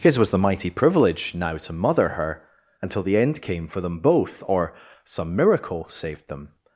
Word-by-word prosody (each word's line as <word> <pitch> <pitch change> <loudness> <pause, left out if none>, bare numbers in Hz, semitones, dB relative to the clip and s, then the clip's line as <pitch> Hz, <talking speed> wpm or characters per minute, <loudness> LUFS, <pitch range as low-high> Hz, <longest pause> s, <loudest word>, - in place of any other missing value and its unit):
His 165 -6 +6
was 110 -2 +5
the 100 - +2
mighty 95 -2 +1
privilege 90 - +3
now 85 -2 -4
to 80 +1 -6
mother 80 - +2
her - - -5 0.4
until 100 - -3
the 95 +2 +1
end 145 +8 +2
came 85 - -6
for 95 - -7
them 85 -2 -6
both - - +2
or - - 0 0.3
some 85 +2 -2
miracle - - +1
saved 80 -2 -4
them. 75 0 -13
90 Hz, 185 wpm, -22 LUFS, 80-100 Hz, 0.4 s, His